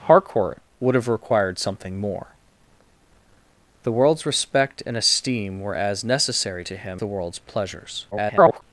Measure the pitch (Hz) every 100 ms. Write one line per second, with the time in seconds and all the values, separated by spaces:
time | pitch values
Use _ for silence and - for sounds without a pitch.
0 | - 170 - - 90 - _ _ 127 127
1 | 120 110 - 110 95 92 101 98 92 95
2 | 101 90 - _ _ _ _ _ _ _
3 | _ _ _ _ _ _ _ _ 123 113
4 | 139 156 156 - - 139 135 - - 117
5 | - - 135 120 98 95 98 85 101 101
6 | 110 135 - 120 - 90 87 95 98 92
7 | 107 98 87 - - 113 95 - - -
8 | - 101 104 - 175 - -